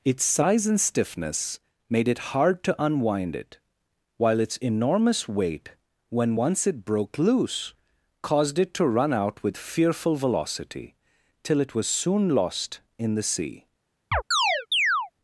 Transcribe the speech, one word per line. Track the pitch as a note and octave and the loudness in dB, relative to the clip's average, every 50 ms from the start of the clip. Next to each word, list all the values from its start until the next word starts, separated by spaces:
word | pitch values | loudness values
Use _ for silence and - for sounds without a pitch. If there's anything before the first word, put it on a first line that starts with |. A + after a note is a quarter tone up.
| _ | _
Its | C3+ B2+ - - | 0 0 0 0
size | - - - C#3+ F3+ G#3 A#3 G3+ | 0 2 2 4 4 2 2 2
and | G#3+ G#3+ G3 | 2 0 2
stiffness | - - _ - G2+ - - - E2 D2+ D#2 - - - - - _ _ _ _ _ | 0 0 _ 0 -2 -2 -4 -6 -6 -4 -4 -4 -6 -6 -8 -12 _ _ _ _ _
made | _ A#2 A2+ A2+ | _ 0 2 2
it | A#2+ A#2+ - - - - | 2 0 -2 -4 -4 0
hard | C3+ D3 F3+ F#3+ F3+ - | 4 4 4 2 2 0
to | F#3+ - - D3+ | -2 0 0 0
unwind | D3+ D#3 C#3+ A#2 A2 G2+ G2 F#2 F2 D2+ | 0 0 2 0 0 0 0 -2 -4 -6
it, | A#1+ A1 _ - _ _ _ _ _ _ _ _ _ _ _ _ | -6 -10 _ -20 _ _ _ _ _ _ _ _ _ _ _ _
while | _ A#2 A2+ A2+ A2+ | _ 2 2 4 2
its | A2+ - - | 0 -2 -4
enormous | - - B2+ A2 G#2+ A#2 C3+ E3+ G#3 A3+ A#3+ A3+ - - | -6 -2 -2 0 0 2 2 2 2 2 2 2 0 -4
weight, | - G#2 G2+ F#2+ E2+ D#2+ D2 _ - - _ _ _ _ _ _ _ | -4 -2 0 0 0 -2 -6 _ -20 -20 _ _ _ _ _ _ _
when | A2+ A#2+ A#2+ A#2 A2+ | -2 0 0 2 2
once | A2+ A#2+ D#3 F#3 - - G3+ | 0 0 0 0 0 -2 -2
it | E3+ A#2 F#2+ | -2 -4 -4
broke | - G#2+ G#2+ G2+ - - C#3+ | -2 0 0 0 -2 -2 0
loose, | D#3+ G#3 B3+ A#3+ C#3+ - - - - - - _ _ _ _ _ _ _ _ _ | 2 2 2 2 0 -2 -4 -8 -8 -10 -14 _ _ _ _ _ _ _ _ _
caused | - - D#3 D3 D3+ C#3+ C#3+ E3+ | -4 0 2 2 2 0 0 -2
it | F#3+ F3+ - | -2 -2 0
to | - F3+ | 0 0
run | C3+ A2 A#2 C3+ D3+ | 2 4 2 2 2
out | C3 G#2+ G2+ G#2 - - | 2 0 0 -2 -4 -2
with | - G#2 F#2 | -4 -4 -4
fearful | - - - - E3+ E3 E3+ D#3+ - - E3+ D#3+ | -4 -14 -6 0 2 2 2 2 0 0 -2 0
velocity, | C#3 C3+ C3 G#2+ E2+ D2 - - - - _ - C2+ A#1 - _ _ _ _ _ _ _ _ _ _ | 0 0 0 0 0 -2 -4 -8 -10 -10 _ -12 -14 -14 -14 _ _ _ _ _ _ _ _ _ _
till | _ - D#3 C#3+ | _ 0 0 0
it | C#3 C3+ - | 0 0 -2
was | A2+ G#2 - | -4 -2 -2
soon | - - - F3 F#3+ G#3 G3+ F#3 | -4 -2 -2 0 0 2 2 2
lost | C#3+ A2+ F#2 E2+ - - - - - - _ _ _ | 4 2 2 0 -2 -6 -8 -10 -12 -18 _ _ _
in | - A2+ A2 G#2+ | -4 -2 -2 -2
the | G#2+ G#2 | -2 -2
sea. | - - - E2 C2+ - - _ _ _ _ _ _ _ _ _ _ - - - _ C6+ C6+ A#5+ G#5 E5+ C#5 A#4 _ - C6+ C6+ - C6+ C6+ A#5 F5+ _ _ | -2 -4 -4 -4 -6 -8 -14 _ _ _ _ _ _ _ _ _ _ -4 -4 0 _ 0 0 2 0 0 -2 -4 _ 0 0 2 2 0 0 -2 -6 _ _